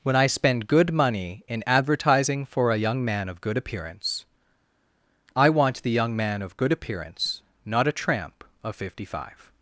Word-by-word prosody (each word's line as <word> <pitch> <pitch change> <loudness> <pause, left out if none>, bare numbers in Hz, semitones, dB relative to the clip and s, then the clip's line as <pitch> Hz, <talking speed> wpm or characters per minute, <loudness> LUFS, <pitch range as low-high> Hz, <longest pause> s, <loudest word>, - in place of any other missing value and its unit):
When 135 -2 +1
I 135 +1 +7
spend 125 -4 +2
good 170 +3 +5
money 110 - 0
in 115 -3 -5
advertising 140 +1 +3
for 125 -2 +1
a 110 - +1
young 110 +4 -1
man 100 -4 -2
of 90 -2 -12
good 110 +3 -4
appearance, - - -5 1.1
I 140 +3 +7
want 140 -5 +2
the 125 - -2
young 115 -1 0
man 105 -2 -2
of 95 -1 -10
good 130 +3 0
appearance 165 - -3 0.2
not 115 +4 +1
a 150 - +3
tramp - - -3 0.2
of - - -7
fifty - - -9
five." - - -11
125 Hz, 175 wpm, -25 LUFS, 110-140 Hz, 1.1 s, I